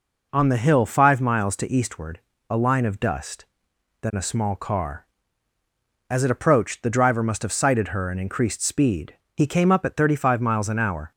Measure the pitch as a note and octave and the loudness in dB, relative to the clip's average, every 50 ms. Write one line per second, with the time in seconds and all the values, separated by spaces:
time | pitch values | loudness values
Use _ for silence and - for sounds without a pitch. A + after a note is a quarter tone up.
0 | _ _ _ _ _ _ - C#3 C#3+ C#3 B2+ A2+ G#2+ D#3+ D#3 B2+ A2 - - C#3+ | _ _ _ _ _ _ 0 2 2 2 2 2 2 4 4 4 4 2 4 4
1 | C#3 C#3+ C#3 A#2+ C3 A#2+ A#2 A2+ G2+ G2+ - - - - B2+ B2+ A#2+ - - - | 6 6 6 4 0 0 0 0 0 -2 -2 -4 -4 -2 -2 -2 -2 -2 -8 -12
2 | D#2+ D#2+ E2 - _ _ _ _ _ _ A2+ A2+ A#2+ B2+ C3 C3 A#2+ A2 G2 - | -12 -12 -12 -14 _ _ _ _ _ _ -2 0 2 2 2 2 0 -2 -2 -2
3 | - G#2+ D2+ C2+ - - - - - _ _ _ _ _ _ _ _ _ _ _ | -2 -2 -2 -4 -8 -12 -16 -18 -20 _ _ _ _ _ _ _ _ _ _ _
4 | - A2 G#2 G2 F2+ - - A#2 G#2+ G2+ G2 - - - G#2+ F#2+ E2 D2 C#2+ - | -6 -4 -4 -4 -4 -2 -2 -2 -2 -2 -2 -4 -4 -4 -4 -4 -4 -6 -8 -12
5 | _ _ _ _ _ _ _ _ _ _ _ _ _ _ _ _ _ _ _ _ | _ _ _ _ _ _ _ _ _ _ _ _ _ _ _ _ _ _ _ _
6 | _ _ B2 C3 C3+ C3 A#2+ _ - E3 D3+ A#2+ G2+ - - _ - A#2+ G#2+ B2+ | _ _ -2 0 0 0 -2 _ 4 4 4 4 4 0 -8 _ -4 -2 2 2
7 | B2+ B2+ A#2+ A#2 A2+ A2 G#2+ - - G2 - - - C#3 C3 A2+ G2+ - - G2 | 2 2 2 2 -2 -2 -2 -4 -6 -6 -4 0 0 2 2 2 0 -2 -4 -4
8 | F#2 F2+ F2+ F#2 F#2+ F#2+ - - B2 G#2 - - - - - - C#3+ B2+ G2 D#2 | -4 -4 -4 -6 -6 -6 -2 -2 -2 -2 -2 -4 -6 -4 0 0 0 0 0 -2
9 | D#2 - - _ _ _ _ - D3+ C#3+ - F3 F3+ F#3 F#3 F#3 - - - - | -6 -12 -18 _ _ _ _ -2 -2 0 2 2 4 4 2 2 0 -4 -2 0
10 | D3+ D3+ D3+ C#3 - C3 B2 A2+ A#2+ A#2 A2+ G#2+ G2+ G#2+ A2 A2 A2+ G#2 F2+ D#2 | 2 2 2 0 0 0 0 2 0 0 0 0 -2 -2 -2 -2 -2 -2 -2 -6
11 | D2+ - _ | -8 -12 _